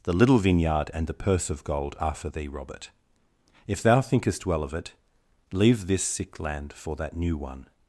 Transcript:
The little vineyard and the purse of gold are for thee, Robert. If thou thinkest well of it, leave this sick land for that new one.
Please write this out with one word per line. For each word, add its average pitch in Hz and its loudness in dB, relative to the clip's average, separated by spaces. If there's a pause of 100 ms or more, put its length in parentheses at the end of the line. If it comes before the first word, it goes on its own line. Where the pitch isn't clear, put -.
The 90 -2
little 120 6
vineyard 82 2
and 82 -4
the 80 -6
purse - 0
of 78 -6
gold 71 -4
are 78 -2
for - -10
thee, 76 -8
Robert. 69 -14 (760)
If 98 -4
thou 120 6
thinkest 117 0
well 82 0
of 69 -8
it, 82 -8 (600)
leave 104 4
this 92 0
sick - -6
land 73 -8
for - -8
that 76 -8
new 82 0
one. 67 -12 (220)